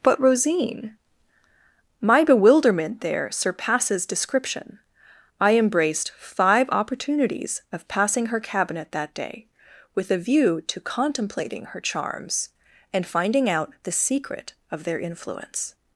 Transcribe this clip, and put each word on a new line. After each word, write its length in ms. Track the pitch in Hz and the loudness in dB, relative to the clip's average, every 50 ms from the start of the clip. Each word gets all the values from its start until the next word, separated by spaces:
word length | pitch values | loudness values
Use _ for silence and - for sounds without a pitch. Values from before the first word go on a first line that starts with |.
| - | 4
But 160 | 262 - - | 4 4 6
Rosine! 760 | 262 262 262 247 - 294 339 359 262 - - - - 214 - _ _ _ _ _ _ _ _ _ _ _ _ _ _ _ _ _ _ _ _ _ | 4 4 4 4 0 0 0 0 -2 -4 -6 -10 -12 -14 -16 _ _ _ _ _ _ _ _ _ _ _ _ _ _ _ _ _ _ _ _ _
My 220 | - 208 233 285 320 | 2 4 4 6 8
bewilderment 760 | 311 269 220 190 214 277 311 - 247 190 170 156 165 233 - | 6 6 8 10 8 8 8 6 4 2 2 -2 -4 -8 -8
there 280 | - 165 156 156 143 - | -6 -4 -4 -4 -4 -4
surpasses 800 | - - - 190 180 - - - 226 247 - - 202 180 - | -6 -4 -4 -4 -4 -4 -2 -2 0 0 0 -2 -2 -4 -4
description. 720 | - 185 - - - - 262 262 - - - - - - _ _ _ _ _ _ - - - _ _ _ _ | -6 -6 -6 -4 -2 -2 -2 -2 -2 -10 -10 -10 -14 -20 _ _ _ _ _ _ -20 -20 -20 _ _ _ _
I 180 | 196 208 220 | 2 4 4
embraced 540 | 233 226 208 - 175 160 156 156 - - - - | 4 4 4 2 2 0 2 -2 -4 -6 -8 -10
five 500 | _ - - - - 185 185 208 240 262 262 | _ -20 -10 -2 2 4 4 4 4 2 0
opportunities 920 | - 196 214 - 269 - - - 294 294 269 214 - - - - - - _ _ | 0 -2 -2 -2 -6 -6 -4 -2 0 0 0 0 0 -6 -6 -8 -8 -10 _ _
of 160 | - 175 _ | -14 -14 _
passing 400 | - - 196 202 208 - 254 233 | -6 0 0 0 0 0 -2 -2
her 120 | 220 233 226 | -2 -4 -6
cabinet 520 | 220 - - 196 185 - 170 165 160 _ | -6 -4 -2 -2 -2 -2 -2 -10 -10 _
that 220 | - 156 151 - _ | -8 -8 -8 -8 _
day, 340 | - - - - - _ _ _ _ _ - - - _ _ _ | -10 -10 -10 -12 -16 _ _ _ _ _ -20 -20 -20 _ _ _
with 160 | 196 190 - | -6 -2 0
a 80 | 190 | -2
view 440 | 180 170 240 262 311 277 180 165 160 | -2 0 2 2 4 4 4 2 0
to 200 | - - - 180 | -4 -8 -10 -8
contemplating 840 | _ - - - 262 302 185 - 214 202 - - 156 - - - - | _ -8 -4 -2 -2 -2 -2 -4 -6 -4 -4 -6 -6 -6 -8 -12 -12
her 160 | - - - | -14 -14 -8
charms, 680 | - - - 160 - - - - - - - - - - _ _ _ _ _ _ _ _ | -8 -6 -6 -4 -6 -6 -8 -10 -8 -6 -6 -6 -6 -8 _ _ _ _ _ _ _ _
and 140 | - 190 180 | -4 -4 -4
finding 440 | - - 170 175 202 233 277 262 214 | 0 -2 -2 0 2 0 2 2 2
out 240 | 170 160 151 - - _ - | 0 0 -2 -6 -10 _ -10
the 80 | - | -6
secret 600 | 170 - - - 262 277 277 - - - - - _ _ _ _ | -4 -2 -2 0 -2 -4 -4 -8 -12 -12 -12 -20 _ _ _ _
of 120 | 175 151 156 | -10 -8 -6
their 160 | 170 165 - | -6 -6 -4
influence. 760 | - 170 170 - - - - - - - - - - - _ _ _ _ _ | -6 -8 -10 -10 -10 -10 -10 -10 -12 -10 -8 -8 -8 -8 _ _ _ _ _